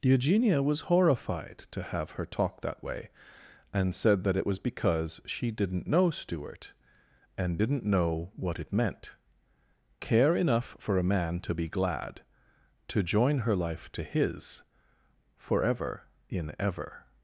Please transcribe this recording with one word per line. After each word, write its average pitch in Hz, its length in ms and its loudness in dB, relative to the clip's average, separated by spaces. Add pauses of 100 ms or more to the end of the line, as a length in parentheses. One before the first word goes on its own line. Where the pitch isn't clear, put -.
Eugenia 143 600 4
was 147 180 0
horrified 151 760 2 (120)
to 92 120 -6
have 80 280 -4
her 85 140 -4
talk - 360 -2
that - 220 -6
way, - 280 -6 (640)
and 92 220 2
said 101 300 4
that 95 120 2
it 92 100 0
was 95 120 0
because 82 680 -2
she - 260 -4
didn't 92 340 -2
know 170 240 2
Stuart, - 640 -8 (640)
and 87 220 0
didn't 117 280 0
know 87 520 2
what 87 240 -4
it - 120 -8
meant 104 440 -2 (840)
care 131 360 4
enough 143 420 0
for 98 200 0
a 90 60 2
man 87 360 0
to - 160 -2
be 82 140 -2
glad 85 520 -2 (640)
to - 140 0
join 120 380 2
her 110 160 2
life 85 360 -2
to 85 120 -8
his, - 600 -2 (720)
forever 90 680 -2 (260)
in 80 300 -4
ever. 90 460 -4 (180)